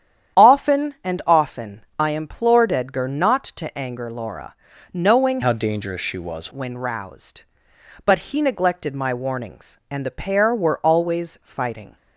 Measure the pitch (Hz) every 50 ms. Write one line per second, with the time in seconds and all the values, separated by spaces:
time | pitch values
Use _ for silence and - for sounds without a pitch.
0 | _ _ _ _ _ _ _ 180 208 240 269 277 - - 285 277 294 294 277 _
1 | - 185 180 175 - - 170 156 147 - - - 113 104 101 104 - _ _ -
2 | 151 156 151 156 156 147 - - 233 233 240 240 233 202 156 131 127 131 135 131
3 | 127 131 139 147 170 208 247 269 - - _ - 170 - _ 143 135 127 123 120
4 | 120 117 117 120 113 110 92 76 65 - _ _ _ _ - - - _ - 180
5 | 170 190 233 262 262 262 262 262 233 127 117 110 113 107 107 104 95 98 92 87
6 | - - - 92 85 85 82 82 82 - - 135 135 123 123 123 127 123 117 110
7 | 98 92 - - - - - - _ _ _ _ _ _ _ _ _ - - -
8 | _ - 202 - - - - 294 302 277 208 180 185 180 175 _ - 147 135 139
9 | 135 131 123 123 127 135 131 127 120 95 67 - - - - _ _ _ 143 139
10 | 135 127 _ - - 196 196 202 208 226 240 220 180 156 147 - - 160 160 170
11 | 170 175 170 170 170 165 - - _ _ - - 127 123 113 113 101 117 113 _
12 | _ _ _